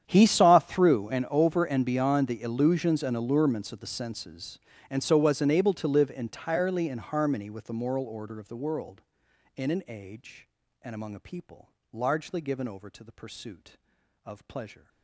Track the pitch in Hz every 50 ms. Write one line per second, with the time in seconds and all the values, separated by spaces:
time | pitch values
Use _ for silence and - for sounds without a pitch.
0 | _ _ - 185 226 208 - - 202 175 175 165 - - - - 180 175 139 104
1 | 98 104 127 127 127 - 143 147 160 165 156 180 170 - 139 131 123 123 123 127
2 | 131 139 143 143 139 120 123 104 113 117 117 127 143 156 180 165 - 170 160 147
3 | 147 131 120 117 117 120 139 151 156 143 120 104 101 - 117 104 - - - -
4 | 123 117 110 - - 87 80 85 - - - _ _ _ _ - - _ 135 135
5 | - - 165 151 151 151 143 - 147 143 151 175 190 202 180 - - 151 139 147
6 | 147 135 127 135 117 110 - - - 165 165 175 180 185 185 180 170 147 127 113
7 | 101 - - 151 151 147 139 104 101 104 104 110 - - 113 113 120 127 131 135
8 | 135 117 110 110 107 104 110 107 104 _ 117 117 135 156 160 139 90 - 98 104
9 | _ _ _ _ _ _ _ _ _ _ _ - 131 139 165 190 - - 113 104
10 | 98 92 104 123 _ - - - _ _ _ _ _ _ _ _ _ 120 113 107
11 | 110 107 101 92 _ - 185 175 _ _ - - - _ _ _ _ _ - 110
12 | 123 131 151 160 156 - - 175 156 139 135 127 127 117 98 98 101 101 _ -
13 | 113 110 _ - - 110 - - - 120 95 - _ - _ _ _ _ _ _
14 | _ _ _ _ _ - 104 - _ - - 139 113 98 - _ 76 _ _ _